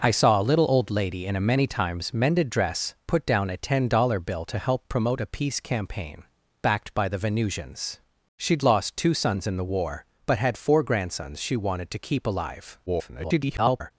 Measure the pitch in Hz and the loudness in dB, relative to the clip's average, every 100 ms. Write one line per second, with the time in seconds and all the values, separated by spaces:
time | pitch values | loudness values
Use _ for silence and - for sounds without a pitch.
0 | 123 107 127 104 107 156 160 131 107 104 | 2 4 6 6 4 4 4 2 2 0
1 | 95 90 92 98 104 131 139 - 90 87 | 0 -4 -2 0 2 2 2 0 -2 -2
2 | - 113 135 170 139 117 90 - - - | -4 0 2 2 0 0 0 -2 -8 -10
3 | - 170 - 107 98 92 - 135 123 113 | -2 -2 2 0 0 -4 -2 0 2 2
4 | 127 101 87 85 85 104 - 131 _ 123 | 2 0 -2 -6 -4 -4 -2 -2 _ -2
5 | 113 131 110 - 143 - - 117 98 - | 0 -2 -6 -4 -4 -4 -4 -4 -4 -8
6 | 80 85 - _ _ _ 123 104 - - | -10 -14 -20 _ _ _ 0 0 0 -2
7 | 98 95 107 107 107 - 65 - - - | 0 0 -2 0 0 -4 -10 -10 -10 -12
8 | _ _ _ _ - 160 131 107 - - | _ _ _ _ -2 2 4 4 2 0
9 | 170 160 131 98 104 92 92 95 82 71 | 0 2 0 0 -2 -4 -2 -2 -2 -6
10 | - _ - 113 127 110 - 156 135 113 | -14 _ -2 0 0 0 2 2 4 0
11 | 90 - 73 73 - 123 98 90 90 - | -2 -6 -10 -8 -2 -2 0 -2 -6 -10
12 | - 135 117 95 82 - - - - 87 | -4 -2 -2 -2 -4 -8 -16 -12 -2 -2
13 | - - 85 160 139 - 117 127 - | -4 -10 -2 0 0 0 2 0 -4